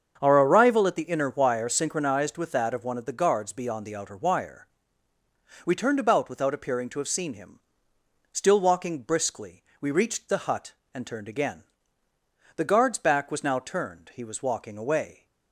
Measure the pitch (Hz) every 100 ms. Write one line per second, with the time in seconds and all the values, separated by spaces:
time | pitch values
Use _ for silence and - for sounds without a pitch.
0 | _ _ 143 143 135 190 247 226 190 170
1 | 160 165 139 135 131 117 117 - 160 156
2 | 143 135 147 - 165 131 113 123 120 123
3 | 117 120 175 117 104 - 123 110 104 104
4 | 101 98 165 175 85 64 - _ _ _
5 | _ _ _ _ _ - - 175 247 277
6 | 226 185 - 127 135 139 - 123 123 147
7 | 139 - 175 104 92 - _ _ _ _
8 | _ _ _ - 190 202 185 180 180 156
9 | 113 160 - - 101 - _ _ 143 143
10 | 226 - _ 196 - 110 - _ _ 131
11 | 117 113 104 110 139 85 _ _ _ _
12 | _ _ _ _ _ - 156 208 262 208
13 | 165 143 - 147 147 127 - 185 120 82
14 | 85 - 113 107 131 110 - 104 117 156
15 | 95 - _ _ _